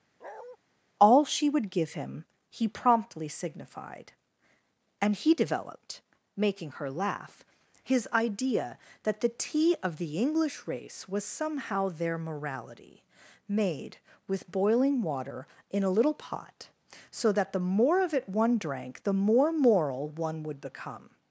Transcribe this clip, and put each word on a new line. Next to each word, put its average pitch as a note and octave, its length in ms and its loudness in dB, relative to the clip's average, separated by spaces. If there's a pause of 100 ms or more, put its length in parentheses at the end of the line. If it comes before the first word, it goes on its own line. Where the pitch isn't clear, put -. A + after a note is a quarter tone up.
(1000)
All A#3+ 240 8
she - 240 -2
would B3+ 220 0
give D#3+ 220 -2
him, C#3 340 -10 (240)
he - 180 -2
promptly G#3 640 0
signified; - 840 -12 (840)
and G#3 160 2
he D#4+ 200 4
developed, - 680 -2 (340)
making G3 360 -2
her C#3 200 -8
laugh, E3+ 540 -6 (380)
his B3+ 320 2
idea A3+ 640 0 (240)
that - 180 0
the A#3+ 80 2
tea D#4 540 2
of D#3+ 160 -2
the D#3 180 -4
English D4+ 500 0
race B2 400 -8
was G3 160 -4
somehow A#3+ 680 -4
their E3 260 -2
morality, C#3+ 880 -8 (420)
"made," G3+ 520 -2 (280)
with F#3+ 240 -4
boiling A#3 520 2
water, C3 440 -4 (220)
in G3+ 140 0
a F#3+ 100 2
little C4+ 220 4
pot, - 560 -12 (400)
so - 200 0
that F#3+ 220 0
the F#3+ 60 -2
more A3 420 4
of E4 140 0
it B3+ 120 -2
one A3 300 2
drank C3 460 -6
the G3 100 0
more A3 400 4
moral D#3+ 560 4
one D#3+ 340 -4
would D3 200 -8
become. - 480 -12 (200)